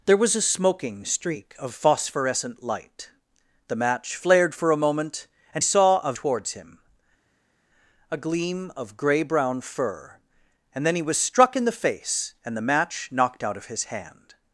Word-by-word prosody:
There 195 0 +8
was 230 +1 +4
a 220 - -1
smoking 185 - +1
streak 165 -4 -3
of 130 -5 -9
phosphorescent 130 -4 0
light, 110 -5 -8 0.6
the - - -4
match 120 +1 -1
flared 180 -2 +4
for 165 -1 +1
a 150 -1 +1
moment, 150 +1 -2 0.3
and 160 - -1
saw 190 +2 +6
a 135 -2 -3
towards 115 - -3
him, - - -19 1.3
a - - -4
gleam 175 +3 -4
of 110 -5 -11
grey 145 +2 +2
brown 135 -5 -1
fur, - - -7 0.5
and 135 +4 -3
then 165 - +3
he 170 - -2
was 155 -1 0
struck 255 +1 +5
in 250 - 0
the 230 - +1
face 425 - -2
and 115 - -7
the - - -4
match 145 +8 0
knocked 125 -1 0
out 100 -1 -4
of 100 - -13
his - - -4
hand. - - -13
155 Hz, 170 wpm, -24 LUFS, 130-185 Hz, 1.3 s, There